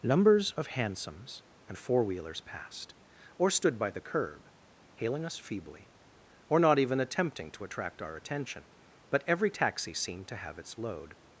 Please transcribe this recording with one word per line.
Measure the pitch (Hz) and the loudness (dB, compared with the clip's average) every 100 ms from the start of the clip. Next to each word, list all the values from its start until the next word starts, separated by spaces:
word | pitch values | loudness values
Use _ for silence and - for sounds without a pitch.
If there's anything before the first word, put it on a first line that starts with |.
Numbers | 117 147 202 208 196 - | 4 6 8 6 4 -4
of | 156 | -6
hansoms | 135 110 92 - 78 123 - - - - | -2 -2 -4 -10 -12 -14 -16 -18 -20 -16
and | 92 | -12
four | - 123 | 2 2
wheelers | 104 90 82 82 | 2 -2 -6 -12
passed, | - 76 - - - - - - - - | -12 -14 -12 -14 -16 -18 -20 -20 -20 2
or | 185 | 2
stood | - - 110 | 4 2 2
by | 104 | -2
the | 90 | -2
curb, | - 160 87 73 - - - - - | -2 -2 -2 -6 -20 -20 -20 -20 -20
hailing | - 113 143 | -4 -4 -2
us | - - | -6 -8
feebly, | - 104 78 73 - - - - - - - | -8 -8 -8 -18 -20 -20 -20 -20 -20 -20 2
or | 160 | 6
not | 165 143 | 6 6
even | 127 131 | 4 2
attempting | 127 - 175 - 80 | 0 0 -2 -2 -12
to | - | -10
attract | 98 - 92 - | -8 -6 -6 -6
our | 85 | -8
attention, | 80 - 143 127 - - - - - - | -8 -6 -6 -6 -10 -14 -20 -20 -20 -2
but | 139 - | -2 2
every | 170 208 | 2 2
taxi | - 120 - - | 2 0 0 -6
seemed | 82 - 90 95 | -6 -6 -6 -8
to | 101 | -8
have | 80 78 | -8 -10
its | - - | -12 -8
load. | 117 85 76 - - _ | -6 -6 -10 -18 -20 _